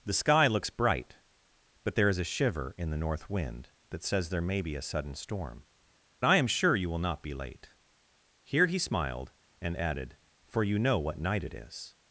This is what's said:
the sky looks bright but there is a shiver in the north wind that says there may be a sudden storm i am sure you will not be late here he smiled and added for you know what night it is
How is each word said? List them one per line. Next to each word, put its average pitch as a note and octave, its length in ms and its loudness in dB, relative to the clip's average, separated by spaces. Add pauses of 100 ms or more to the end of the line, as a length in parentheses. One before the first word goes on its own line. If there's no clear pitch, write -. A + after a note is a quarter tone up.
the G2+ 80 -2
sky D3+ 340 6
looks G#2+ 220 2
bright F#2+ 480 0 (680)
but G#2 120 -2
there G#2 140 6
is F2+ 100 2
a F2+ 40 0
shiver E2 540 -2
in E2+ 140 -2
the D#2 60 0
north D#2+ 320 -2
wind C2 400 -4 (200)
that F#2 140 -8
says F#2 260 0
there F2 120 0
may F#2+ 200 0
be D#2+ 140 -4
a C#2 60 -6
sudden C#2+ 340 -4
storm C#2+ 480 -8 (600)
i E3+ 120 6
am C#3 100 4
sure D#3+ 280 2
you F#2 140 0
will E2 100 -2
not E2+ 240 -2
be C#2+ 100 -8
late C2+ 380 -10 (720)
here E3 240 2
he F3 120 -2
smiled C2 540 -2 (280)
and E2+ 160 -2
added C#2+ 400 -2 (280)
for - 180 -2
you G#2 160 2
know A#2+ 200 2
what D2+ 200 -4
night F2+ 240 -2
it - 100 -8
is - 420 -14 (160)